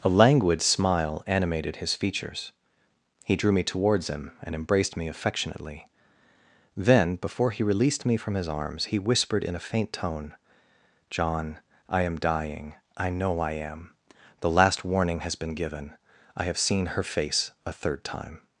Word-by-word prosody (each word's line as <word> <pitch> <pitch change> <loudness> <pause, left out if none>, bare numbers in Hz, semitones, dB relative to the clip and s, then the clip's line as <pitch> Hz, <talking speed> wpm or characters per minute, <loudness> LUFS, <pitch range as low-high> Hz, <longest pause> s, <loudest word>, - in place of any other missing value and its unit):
A - - +4
languid 95 - +7
smile 85 -5 +3
animated 90 -5 0
his - - -1
features: - - -4 0.7
he - - +2
drew 105 - +2
me 95 -2 +4
towards 95 0 +1
him, 75 -1 -7
and 85 - -7
embraced 95 +5 +1
me 85 -1 -4
affectionately. 75 -1 -5 0.9
Then, 110 -9 +5
before 120 +7 -1
he 110 - -5
released 120 +8 +2
me 120 -2 +2
from 110 -1 -5
his 95 -3 -2
arms, 75 +1 -3
he 110 - -1
whispered 110 0 +2
in 90 - -4
a 85 - -8
faint 110 -2 -2
tone, 75 -4 -6 0.8
'John, 80 -2 -2 0.3
I 95 -1 +1
am 85 -3 -2
dying, 75 -2 -3 0.2
I 90 -2 -2
know 90 -1 -1
I 80 -2 -1
am! 75 +2 -9 0.5
The 85 - 0
last 90 +2 +5
warning 90 -2 0
has - - -4
been 80 0 -7
given, 75 -2 -7 0.4
I - - -3
have - - -3
seen 95 -3 +1
her - - +1
face 75 - 0
a - - -7
third - - -5
time! - - -9
85 Hz, 165 wpm, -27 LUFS, 80-100 Hz, 0.9 s, languid